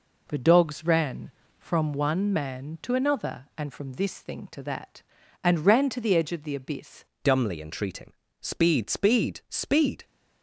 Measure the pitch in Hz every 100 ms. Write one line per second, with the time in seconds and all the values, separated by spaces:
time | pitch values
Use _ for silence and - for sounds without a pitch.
0 | _ _ - 143 135 175 165 - 160 165
1 | 147 123 - _ _ _ - 165 156 143
2 | 147 170 208 185 139 131 139 160 - 247
3 | 277 294 131 - 135 - 147 - 139 131
4 | 196 - - 139 - - 139 135 - -
5 | _ _ _ _ 180 170 160 240 285 262
6 | 214 170 160 170 151 139 131 143 - -
7 | _ _ 139 131 113 82 78 - 101 -
8 | - _ _ _ - - 170 147 - -
9 | 208 240 123 - _ - - 302 294 82
10 | - _ _ _